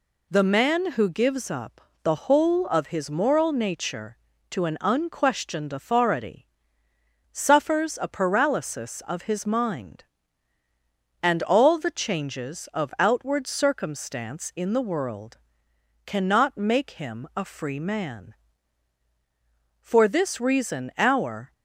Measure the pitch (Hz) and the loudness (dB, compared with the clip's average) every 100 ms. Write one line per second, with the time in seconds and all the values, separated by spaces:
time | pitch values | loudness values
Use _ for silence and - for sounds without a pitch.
0 | _ _ _ 196 190 202 262 330 370 247 | _ _ _ 2 4 4 2 0 -2 0
1 | 202 160 247 269 - 143 117 _ _ _ | 0 2 0 0 -6 -8 -8 _ _ _
2 | 160 156 - 285 330 349 359 160 151 165 | 0 0 4 4 6 2 2 0 0 -6
3 | 143 151 220 302 320 277 214 170 - 120 | -4 -2 2 2 2 0 -2 -2 -6 -8
4 | 107 - _ _ _ - 170 156 185 262 | -12 -16 _ _ _ -2 -2 0 0 0
5 | 339 - 285 - - 160 147 139 - 240 | -2 0 0 0 -8 -6 -6 -8 0 2
6 | 240 139 107 - _ _ _ _ _ _ | 2 0 -4 -14 _ _ _ _ _ _
7 | _ _ _ - - 294 - 311 320 - | _ _ _ -4 6 6 6 0 0 -4
8 | 175 - 185 208 302 208 - 135 117 - | -8 0 2 4 2 0 -4 -10 -10 -12
9 | - 175 - 214 208 226 240 151 95 - | -8 -8 -4 -4 -2 -2 -2 -4 -10 -18
10 | _ _ _ _ _ _ _ _ _ _ | _ _ _ _ _ _ _ _ _ _
11 | _ _ 175 170 - 202 277 330 339 - | _ _ 0 0 2 6 6 4 -2 -6
12 | - 170 143 131 127 175 - - 147 - | -4 -4 -4 -8 -10 -12 -8 -6 -4 2
13 | 190 240 262 285 254 - 285 269 165 147 | 2 2 0 -4 -4 0 0 0 -6 -8
14 | - 127 110 135 - - 180 240 233 160 | -8 -8 -8 -10 -10 -6 -2 -2 -2 -4
15 | 131 104 110 - _ _ _ _ _ _ | -4 -6 -14 -20 _ _ _ _ _ _
16 | - 202 190 208 269 - 208 247 277 - | -6 -2 2 4 2 0 0 0 -2 -8
17 | 139 110 123 - 190 - 151 139 170 220 | -8 -8 -8 -8 -8 -6 -6 -4 -4 -4
18 | 170 113 92 - _ _ _ _ _ _ | -6 -10 -16 -20 _ _ _ _ _ _
19 | _ _ _ _ _ _ _ _ _ 226 | _ _ _ _ _ _ _ _ _ 4
20 | 214 277 381 - 247 269 240 139 127 - | 6 4 0 -2 0 0 -2 -6 -6 0
21 | 220 269 139 110 123 _ | 2 2 -2 -6 -12 _